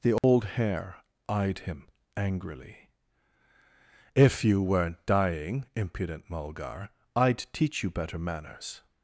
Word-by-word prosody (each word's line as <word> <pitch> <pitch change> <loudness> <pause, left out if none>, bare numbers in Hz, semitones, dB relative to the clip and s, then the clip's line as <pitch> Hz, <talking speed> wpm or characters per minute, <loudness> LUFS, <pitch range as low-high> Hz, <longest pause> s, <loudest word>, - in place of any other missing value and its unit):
The 120 - +4
old 125 -1 +5
hare 105 -8 -2 0.3
eyed 100 -2 0
him 80 -7 -10 0.3
angrily. 95 -9 -6 1.3
"If 135 -3 +7
you 100 -3 +5
weren't 85 -3 0
dying, 100 - +1
impudent 90 -6 -5
Mulgar, 75 -3 -9 0.3
I'd 125 -1 +4
teach 155 -2 0
you 95 - -2
better 80 -1 -5
manners." 80 -2 -8
95 Hz, 115 wpm, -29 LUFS, 85-115 Hz, 1.3 s, If